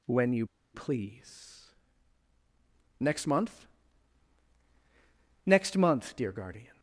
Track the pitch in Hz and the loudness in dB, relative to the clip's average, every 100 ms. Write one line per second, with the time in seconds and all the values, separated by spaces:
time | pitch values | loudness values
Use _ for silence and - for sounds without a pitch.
0 | - 120 123 120 113 _ _ - - 127 | 0 0 2 0 -2 _ _ -12 -6 -6
1 | 101 117 - - - - - _ _ _ | -6 -14 -20 -20 -20 -20 -20 _ _ _
2 | _ _ _ _ _ _ _ _ _ _ | _ _ _ _ _ _ _ _ _ _
3 | 135 147 160 143 226 - - _ _ _ | -2 0 0 0 -2 -8 -20 _ _ _
4 | _ _ _ _ _ _ _ _ _ _ | _ _ _ _ _ _ _ _ _ _
5 | _ _ _ _ - 190 190 190 175 135 | _ _ _ _ 4 4 4 2 2 2
6 | - - 110 98 92 98 120 - | -2 -6 -6 -6 -12 -14 -20 -20